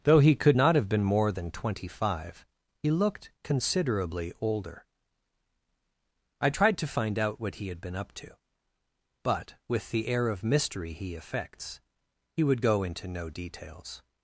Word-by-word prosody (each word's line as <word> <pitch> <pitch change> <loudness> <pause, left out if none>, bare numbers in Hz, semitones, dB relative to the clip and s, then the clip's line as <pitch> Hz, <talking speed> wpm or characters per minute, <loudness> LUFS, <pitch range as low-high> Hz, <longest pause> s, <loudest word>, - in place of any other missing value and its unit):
Though 155 +2 +9
he 150 +1 +9
could 145 0 +6
not 145 +6 +6
have 115 -10 +3
been 110 -2 +2
more 105 +2 +3
than 90 -3 -7
twenty 95 -2 -5
five, 90 -3 -4 0.4
he 150 - +2
looked 195 +5 0
considerably 105 - 0
older. 105 -6 -4 1.5
I 140 - +4
tried 200 +7 +4
to 155 - -2
find 110 -7 -2
out 110 +1 -1
what 105 -4 -5
he 100 - -7
had 90 -2 -9
been 90 0 -8
up 100 - -7
to, - - -13 0.9
but, - - -2
with - - -2
the 115 0 -1
air 120 -1 +1
of 105 -4 -4
mystery 110 - 0
he 90 +2 -8
affects, 65 -5 -8 0.5
he 160 - +1
would 135 -4 +2
go 110 -5 +3
into 90 +1 -6
no 85 -3 -7
details. 85 +2 -12
105 Hz, 165 wpm, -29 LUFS, 90-135 Hz, 1.5 s, Though